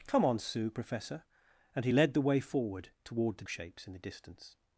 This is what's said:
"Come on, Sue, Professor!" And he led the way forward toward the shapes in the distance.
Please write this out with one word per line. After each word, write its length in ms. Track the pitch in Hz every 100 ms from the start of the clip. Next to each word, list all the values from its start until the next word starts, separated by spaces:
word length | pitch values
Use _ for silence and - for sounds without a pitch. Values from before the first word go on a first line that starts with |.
| -
"Come 180 | 277
on, 140 | 156 113
Sue, 320 | - 117 110
Professor!" 540 | 110 113 120 - 151 _ _ _ _ _
And 100 | -
he 60 | 123
led 240 | 127 156
the 80 | 147
way 180 | 139 139
forward 500 | - 143 113 95 - _
toward 320 | - 117 117 -
the 80 | 98
shapes 400 | - 85 - -
in 60 |
the 60 | 92
distance. 580 | 98 - - 87 - _ _